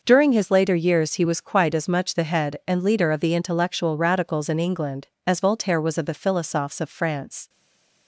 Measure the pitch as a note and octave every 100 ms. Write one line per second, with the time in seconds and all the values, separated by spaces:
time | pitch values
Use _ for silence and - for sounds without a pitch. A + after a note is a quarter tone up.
0 | - C4 D4 A3+ F#3+ F#3+ F#3+ F3 F3 E3+
1 | D#3 - E3+ E3 - G3+ E3 D#3 E3 F3+
2 | F#3 - D#3 E3 D3 - - F3+ F#3+ A3
3 | E3 D#3 E3 E3+ F3 E3+ F3+ - E3+ D3+
4 | E3 F#3 E3+ D3+ D3 D#3 F3 F#3 D3 C3+
5 | - _ - F3+ G3 A3 - E3 D#3+ D#3+
6 | D3 D#3 G3 F#3 D#3+ D#3 C#3+ - D#3 -
7 | E3 D3 B2+ - - _ _ _ _ _